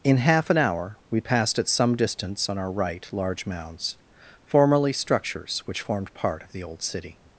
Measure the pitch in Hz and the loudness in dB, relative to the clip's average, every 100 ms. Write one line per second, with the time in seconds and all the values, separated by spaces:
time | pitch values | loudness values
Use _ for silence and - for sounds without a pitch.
0 | 135 135 131 160 - 160 127 85 90 107 | 6 4 6 4 4 4 4 0 -6 -10
1 | _ 113 - 120 107 - 113 - 120 117 | _ -2 2 2 2 0 0 2 2 4
2 | 113 - 95 98 - 98 95 95 90 87 | 0 -2 -8 -6 -4 -4 -4 -2 -4 -4
3 | - 101 95 90 101 87 80 82 - - | -8 -4 -4 -4 -6 -8 -10 -8 -10 -10
4 | _ _ - - _ 147 143 143 143 135 | _ _ -20 -20 _ 4 6 4 2 -2
5 | - 123 - - - - - - - 104 | 0 0 0 -10 -8 -10 -6 -8 -4 -4
6 | 95 - 101 80 - 95 85 82 - 95 | -4 -4 -4 -4 -10 -12 -12 -10 -8 -8
7 | 82 80 _ | -10 -20 _